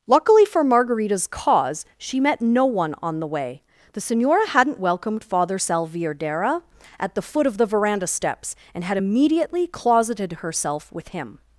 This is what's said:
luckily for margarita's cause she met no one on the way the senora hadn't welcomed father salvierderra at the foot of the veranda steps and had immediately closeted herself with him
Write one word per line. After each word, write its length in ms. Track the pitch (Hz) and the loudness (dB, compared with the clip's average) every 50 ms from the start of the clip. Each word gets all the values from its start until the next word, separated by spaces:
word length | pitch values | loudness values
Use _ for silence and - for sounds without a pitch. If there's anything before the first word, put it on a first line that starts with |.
| _ | _
luckily 380 | - 247 311 - - 440 440 415 | 4 2 2 6 6 8 8 6
for 180 | 403 - 339 302 | 6 4 0 2
margarita's 640 | 269 240 240 247 240 240 220 214 202 208 190 - | 4 4 4 4 2 0 -2 0 -2 0 -2 -2
cause 580 | - - - - 294 247 156 135 131 151 - - _ _ | -6 -8 -4 2 2 4 4 2 0 -6 -8 -12 _ _
she 220 | _ - - - 262 | _ -12 -6 -2 0
met 220 | 269 285 285 - | 0 0 0 0
no 240 | 233 226 233 247 262 | 0 2 4 4 2
one 300 | 269 240 190 165 156 - - | 2 2 0 -2 -2 -4 -6
on 180 | - 165 160 160 | -6 -6 -4 -4
the 80 | 160 | -6
way 340 | 147 151 147 139 123 127 151 _ _ _ _ _ _ _ | -4 -4 -6 -6 -6 -10 -14 _ _ _ _ _ _ _
the 80 | 214 | -10
senora 460 | - - 240 233 240 277 320 403 440 | -4 -2 0 2 2 4 2 2 2
hadn't 320 | - - 262 254 294 - - | 2 2 2 2 2 0 -2
welcomed 440 | 185 180 175 180 - 220 - 180 - | -2 -2 -2 -2 -4 -6 -6 -6 -6
father 340 | _ 190 180 175 175 190 | _ 0 0 0 0 -2
salvierderra 1040 | 190 - - 175 165 165 160 160 170 170 156 147 147 160 151 151 165 190 240 311 349 _ _ _ _ - - - - | -6 -2 -2 -2 -2 -2 -4 -6 -6 -4 -4 -4 -4 -6 -4 -4 -2 -2 -2 -2 -4 _ _ _ _ -20 -20 -10 -8
at 160 | 185 196 _ | -8 -6 _
the 60 | 208 | -6
foot 260 | - - - 302 294 | -8 -4 -2 0 0
of 100 | 277 208 | 0 2
the 80 | 196 233 | 0 0
veranda 420 | 202 220 208 208 208 208 202 185 | 0 2 0 2 0 0 -2 -4
steps 480 | 170 - - - 156 127 _ - - - _ - - _ | -4 -4 -4 -4 -4 -4 _ -10 -14 -14 _ -20 -14 _
and 100 | 170 175 | -8 -4
had 140 | 185 202 | -2 -2
immediately 720 | 190 190 196 208 247 285 302 311 339 311 - - 359 349 | -2 0 0 2 2 4 4 4 0 0 -2 -2 -4 -4
closeted 680 | 339 - - - 240 233 226 226 220 240 - 202 170 170 | -4 -6 -2 2 4 4 4 4 0 -4 -6 -6 -8 -8
herself 560 | - - 165 165 - - 151 147 151 - - | -8 -8 -6 -6 -4 -4 -4 -4 -6 -8 -12
with 180 | - 170 - | -14 -14 -14
him 320 | - - 175 135 110 - - _ _ _ | -10 -10 -10 -10 -10 -12 -20 _ _ _